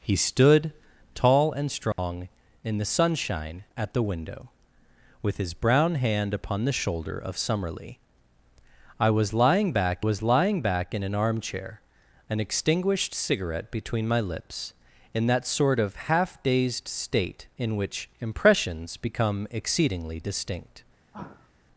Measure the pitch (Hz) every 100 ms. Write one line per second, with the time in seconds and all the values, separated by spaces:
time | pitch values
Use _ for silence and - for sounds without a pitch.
0 | - 98 - - 135 151 156 - - _
1 | - - 123 139 156 135 143 - 113 104
2 | 90 87 90 _ _ _ 113 104 104 -
3 | 170 160 - 85 78 87 - - 107 127
4 | 107 85 82 - 123 _ _ _ _ _
5 | _ - 107 - 92 82 113 131 165 156
6 | 123 104 104 101 - 101 123 135 - 82
7 | 82 92 95 92 - 107 87 82 - -
8 | _ _ _ _ _ _ - - - -
9 | 110 110 101 110 123 185 208 113 92 90
10 | 107 98 110 127 190 196 110 90 90 107
11 | 98 101 110 113 - 92 95 113 _ _
12 | _ _ _ 110 107 - - 170 185 196
13 | - - - 117 87 82 - 113 - 117
14 | 110 117 98 82 _ - - _ _ -
15 | - 113 117 127 - - 139 123 104 -
16 | - 165 185 - 131 127 127 120 - -
17 | - 113 92 - - - 117 107 98 -
18 | - _ 113 - 214 196 - 82 85 -
19 | 120 - 110 101 107 113 - - 147 90
20 | 80 82 98 - - 87 - - _ _
21 | _ - - - _ _ _